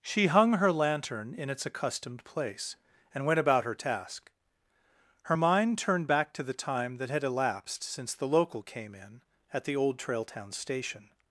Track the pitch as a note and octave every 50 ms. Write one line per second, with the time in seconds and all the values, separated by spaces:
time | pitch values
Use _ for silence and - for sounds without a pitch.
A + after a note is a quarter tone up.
0 | - - - G#3+ G3+ E3 D3 G3+ A3 A#3 A#3 F3+ G3 F#3+ E3+ D#3 D3+ D3 D3+ D3
1 | C#3+ - B2+ A2 G#2+ A#2 - - D3 C3+ C#3 - - C3+ - - - B2+ - -
2 | - C3 B2 A#2 - - - D#3+ C#3+ A2 G2 - - - - _ _ _ _ _
3 | _ _ - C#3 C#3 D3+ D#3+ D#3+ C#3+ C#3+ C3+ B2+ A2+ A#2+ G#2+ - - C#3+ A#2 G2
4 | F2+ - - - _ - _ _ _ _ _ _ _ _ _ _ _ _ _ _
5 | _ _ _ _ _ - E3 E3 E3 F3 F3+ G3 A3 A#3 A#3 A3 - - F#3 F3
6 | E3 C#3+ D3 D3 D3+ - - - C#3 B2+ C3 - - D3 C3+ B2 B2 B2 B2+ B2
7 | C3 A#2+ C#3+ D3+ C#3+ C3+ B2 B2+ C3 A#2+ G2+ G2 _ - - - - - - -
8 | B2+ A#2 - - C#3+ C3 D3 E3 E3+ E3 - A2+ G2+ - - A#2+ A2 G#2 G2+ F#2+
9 | G2 G2+ A2 B2+ _ _ _ _ _ _ - C3+ - - C#3+ C#3 C3+ C#3 C3 C3
10 | - - B2+ A2+ A2+ - - A2+ G2+ G2+ G2+ - - - C3+ C3 B2 - - G#2+
11 | G#2 G#2+ _ _ _ _